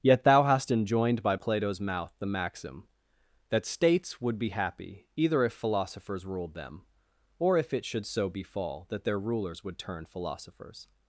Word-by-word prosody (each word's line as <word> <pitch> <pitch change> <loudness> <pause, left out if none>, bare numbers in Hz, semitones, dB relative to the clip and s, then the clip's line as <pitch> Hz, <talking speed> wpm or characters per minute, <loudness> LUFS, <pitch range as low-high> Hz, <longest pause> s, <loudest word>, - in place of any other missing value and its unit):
Yet 130 -1 +7
thou 140 0 +10
hast 135 -1 +3
enjoined 115 +1 +2
by 95 - +3
Plato's 100 0 -1
mouth 90 -4 -4
the 100 - -6
maxim, 95 -3 -5 0.6
"that 110 - +1
states 170 -2 +2
would 120 -3 -1
be 115 -2 -2
happy, - - -6
either 155 -5 +4
if 115 - 0
philosophers 100 -3 -3
ruled 90 -4 -7
them, 80 +2 -12 0.5
or 180 +1 +4
if 160 -2 0
it 130 - -1
should 110 -3 -4
so 100 -2 -1
befall 95 0 -7
that - - -7
their 100 - 0
rulers 100 -6 -4
would 95 -3 -10
turn 80 -4 -8
philosophers." - - -10
105 Hz, 170 wpm, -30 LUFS, 95-125 Hz, 0.6 s, thou